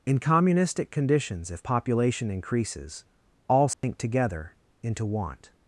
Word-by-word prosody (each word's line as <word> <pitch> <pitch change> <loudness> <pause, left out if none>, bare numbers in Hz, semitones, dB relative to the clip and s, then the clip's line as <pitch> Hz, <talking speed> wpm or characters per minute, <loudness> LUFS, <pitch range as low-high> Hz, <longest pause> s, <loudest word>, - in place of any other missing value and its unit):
In 135 +1 +2
communistic 170 +4 +3
conditions 135 - 0
if 85 - -11
population 120 -2 0
increases, 100 +3 -5 0.5
all 135 +3 +6
sink 130 -1 -4
together 115 -10 -2 0.3
into 110 -1 -4
want. 105 -4 -6
120 Hz, 115 wpm, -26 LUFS, 105-135 Hz, 0.5 s, all